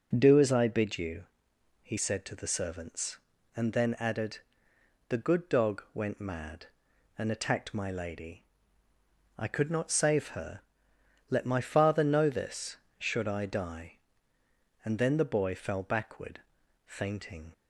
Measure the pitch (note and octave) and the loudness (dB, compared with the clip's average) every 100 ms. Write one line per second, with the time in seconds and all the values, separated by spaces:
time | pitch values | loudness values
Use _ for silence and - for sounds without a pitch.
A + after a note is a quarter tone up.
0 | _ B2 C#3 C#3+ C3+ B2 A#2+ A2+ G#2 - | _ 6 8 10 8 4 4 4 0 -2
1 | E2 E2+ F2+ _ _ _ _ _ _ A2 | -6 -8 -14 _ _ _ _ _ _ -6
2 | - G2 - - G2 - F2 E2+ E2 - | -2 -4 -4 -10 -6 -4 -4 -6 -12 -8
3 | - - _ _ _ - A2+ A#2+ A#2+ A#2 | -10 -10 _ _ _ -4 0 2 0 0
4 | A#2 A2 A2 - _ _ _ _ _ _ | -4 -2 -6 -8 _ _ _ _ _ _
5 | _ B2 C3 E3+ - C3 A2 G2+ - - | _ -4 0 0 2 2 2 -2 -10 -4
6 | G#2 - G2+ E2 D#2 D#2+ - _ _ _ | -4 -4 -8 -8 -10 -14 -18 _ _ _
7 | _ - A2 A2 - B2 - G#2+ G2 F#2 | _ -6 -4 -4 -2 -2 -2 -6 -4 -4
8 | F2 E2 D#2+ F#2+ _ _ _ _ _ _ | -6 -8 -14 -16 _ _ _ _ _ _
9 | _ _ _ - A2 - D3 D#3+ - - | _ _ _ -8 -6 -2 -2 -2 -2 0
10 | D3+ D3+ - - D#2+ F2+ _ _ _ _ | 2 2 0 -10 -10 -14 _ _ _ _
11 | _ _ _ B2 B2 B2+ - D#3 D#3 D#3 | _ _ _ -2 2 -2 2 6 6 4
12 | D3 D3 D#3 B2 - - - - _ _ | 2 4 2 0 -6 -10 -12 -14 _ _
13 | - A#2+ G#2+ G2+ G2+ G#2+ F2 E2 E2 _ | -4 -2 -2 -4 -2 -4 -4 -8 -14 _
14 | _ _ _ _ _ _ _ _ A2 G#2+ | _ _ _ _ _ _ _ _ -4 2
15 | B2+ D#3 C#3+ A2 F#2+ F#2 - F#2+ F#2+ A2+ | 2 4 2 2 0 -2 -4 -4 -2 -2
16 | - - - - _ _ _ _ _ - | -4 -14 -14 -14 _ _ _ _ _ -8
17 | G2+ G2+ - E2 D#2+ - | -6 -6 -10 -14 -16 -20